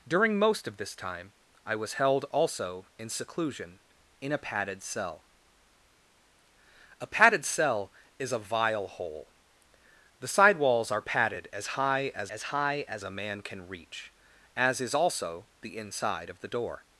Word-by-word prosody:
During 205 +5 +4
most 215 - +3
of 110 -4 -9
this - - -8
time 90 +2 -10 0.3
I 110 - -1
was 110 0 -5
held 135 0 +3
also 90 - -2
in 110 0 -12
seclusion 120 - -6 0.4
in 135 +2 -7
a 145 - +1
padded 100 -6 -4
cell. - - -6 1.7
A - - -9
padded - - +8
cell 100 -1 +1 0.3
is 130 -1 -4
a 120 - -1
vile 110 -1 0
hole. - - -11 0.9
The 130 - -10
side 200 +2 +8
walls 120 -6 +3
are 105 +1 0
padded - - 0
as - - -6
high 135 0 +1
as 105 0 -7
as 105 +6 -7
high 145 0 0
as 105 -2 -8
a 100 - -8
man 100 +1 -7
can 95 -2 -12
reach, 90 -4 -13 0.4
as 130 +1 +3
is 125 - -3
also 90 - 0
the - - -12
inside 105 -3 -4
of - - -14
the - - -11
door. - - -6
110 Hz, 160 wpm, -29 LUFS, 100-135 Hz, 1.7 s, padded